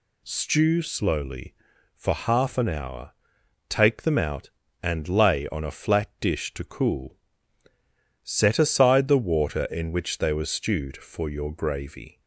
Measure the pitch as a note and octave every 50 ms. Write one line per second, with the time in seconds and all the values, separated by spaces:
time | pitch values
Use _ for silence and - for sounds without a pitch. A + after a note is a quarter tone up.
0 | _ _ _ _ _ - - - - - - D3+ D#3 D#3+ E3 E3+ D#3+ - - -
1 | G#2+ F#2 D#2+ D2+ C#2+ C2 C2+ B1+ - - _ _ _ _ _ _ _ _ _ _
2 | - G#2 F2 - - - A#2 B2 C3+ B2+ - - A#2+ G2+ D#2+ D2 C2+ B1+ B1+ B1
3 | B1 - _ _ _ _ _ _ _ _ _ _ _ _ - - G#2+ A2+ - -
4 | - D#3+ D3+ A#2+ E2 D2+ D2 C2 - - _ _ _ _ _ _ - F2 E2+ D#2+
5 | D2+ F2 F2+ G#2 A2 G2 D#2+ C#2+ D2 - - D#2 D#2+ D2+ - - - - G#2 G#2
6 | G#2 _ _ _ - G2 D#2 - - - _ - E2+ _ - - C3+ A#2 E2 C2+
7 | C2 B1 _ _ _ _ _ _ _ _ _ _ _ _ _ _ _ _ _ _
8 | _ _ _ _ _ - - - - G#2 - - D3+ - - - C3+ B2 C3 C3+
9 | C#3 C3+ C#3+ C3+ A2+ F2+ E2 D#2 D2+ D2 - D#2 D2 - - E2+ E2 E2 E2 F2
10 | E2 - - - - D#2 D2+ D#2 D#2 - - - - - G#2+ D#2+ C#2 C2+ C2+ -
11 | - - - - E2 D2+ D2 D2 D2 D2+ D#2 - D#2+ D2+ C#2+ C#2 C#2 C2+ - A1+
12 | A1 - _ _ _